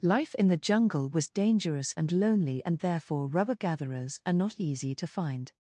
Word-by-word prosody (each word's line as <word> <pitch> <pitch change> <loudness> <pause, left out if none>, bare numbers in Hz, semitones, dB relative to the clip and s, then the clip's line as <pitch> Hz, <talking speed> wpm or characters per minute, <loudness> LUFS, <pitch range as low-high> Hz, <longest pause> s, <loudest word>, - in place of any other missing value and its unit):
Life 245 - +2
in 215 -6 +4
the 180 -2 +5
jungle 205 -6 +2
was 155 +1 -1
dangerous 195 -10 +1
and 160 0 -1
lonely, 180 -9 +2
and 170 -3 0
therefore 155 -5 -2
rubber 190 - +1
gatherers 145 - -5
are 180 - +1
not 195 +5 0
easy 140 -6 -3
to 175 - -6
find. 140 -8 -5
170 Hz, 175 wpm, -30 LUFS, 140-200 Hz, -, the